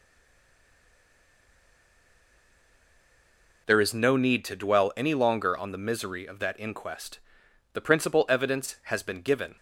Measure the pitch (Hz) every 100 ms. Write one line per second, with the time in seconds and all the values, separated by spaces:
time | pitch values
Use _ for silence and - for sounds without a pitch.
0 | _ _ _ _ _ _ _ _ _ _
1 | _ _ _ _ _ _ _ _ _ _
2 | _ _ _ _ _ _ _ _ _ _
3 | _ _ _ _ _ _ - 107 101 113
4 | 120 135 127 120 - 95 101 104 98 -
5 | 147 147 120 110 92 90 98 95 104 113
6 | 98 90 92 98 98 - 107 101 90 82
7 | - - _ _ _ _ _ - - 160
8 | 175 156 - 127 131 135 - - - 107
9 | - 92 92 139 82 -